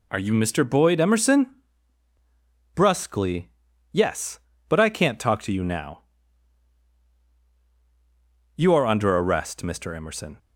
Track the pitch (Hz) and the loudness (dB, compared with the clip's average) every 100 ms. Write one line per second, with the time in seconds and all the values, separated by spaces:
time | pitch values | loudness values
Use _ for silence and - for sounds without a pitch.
0 | _ 98 98 110 110 - 127 135 165 165 | _ -4 0 0 0 0 0 2 2 2
1 | 170 220 240 277 262 _ _ _ _ _ | 0 2 2 2 2 _ _ _ _ _
2 | _ _ _ _ _ _ _ - 196 180 | _ _ _ _ _ _ _ 0 2 0
3 | - - 92 87 - _ _ _ _ 156 | -6 -4 -2 -4 -8 _ _ _ _ 0
4 | 156 - - - _ _ _ 160 220 220 | 0 -2 -12 -14 _ _ _ 2 2 2
5 | 165 113 123 107 - 95 90 85 71 78 | -2 0 -2 -2 -2 -4 -2 -4 -8 -16
6 | _ _ _ _ _ _ _ _ _ _ | _ _ _ _ _ _ _ _ _ _
7 | _ _ _ _ _ _ _ _ _ _ | _ _ _ _ _ _ _ _ _ _
8 | _ _ _ _ _ - 175 160 120 107 | _ _ _ _ _ 0 4 4 4 2
9 | 104 90 90 85 - - 90 85 90 82 | 2 2 2 0 -2 -8 -8 -8 -8 -10
10 | 78 - 78 73 _ | -12 -12 -14 -16 _